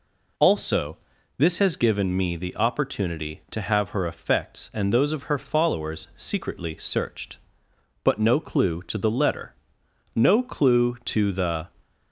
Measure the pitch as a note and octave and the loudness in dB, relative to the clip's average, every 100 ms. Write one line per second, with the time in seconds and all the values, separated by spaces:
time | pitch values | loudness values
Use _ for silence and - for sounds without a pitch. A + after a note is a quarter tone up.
0 | _ _ _ _ D#3+ G3+ - F#2+ D2 D#2+ | _ _ _ _ 4 4 2 0 -2 -10
1 | _ _ _ - D#3 - G3 D3+ A#2 G#2 | _ _ _ 0 0 4 0 2 2 2
2 | F#2+ F#2 F2+ E2+ F2+ - A#2 - C3+ - | 0 0 0 -2 -4 0 -2 0 -6 -2
3 | F2+ E2 D#2 D#2 _ A2 F#2 G#2 G2+ G2+ | -2 -2 -6 -8 _ -6 0 0 0 -2
4 | F2 - - A#2 - - - A#2 G2 A#2 | -4 -6 -2 -2 -2 -12 -8 -2 2 2
5 | D3 D3+ - C#3+ - D#3 E3 F#2 D#2 D#2+ | 0 -2 -4 -4 -2 0 0 0 -4 -8
6 | - - - G3+ - D#2 E2 D#2 - A2+ | -12 -8 -4 -2 -4 -4 -6 -6 -4 -2
7 | - - - - _ _ _ _ _ _ | -2 -8 -14 -16 _ _ _ _ _ _
8 | - - G#2+ C#3 - D3+ G2 E2 - G2+ | -2 2 2 2 0 0 0 -2 -6 -4
9 | G#2+ A#2 D3 - - _ _ _ _ _ | -2 0 -2 -2 -14 _ _ _ _ _
10 | _ A2+ C3 A3 B3 - C3+ A#2+ B2 A#2+ | _ 2 4 4 0 2 4 4 2 -2
11 | - A2 G2+ F#2 F2 D#2+ E2 _ _ _ | -2 0 0 0 -2 -2 -6 _ _ _
12 | _ | _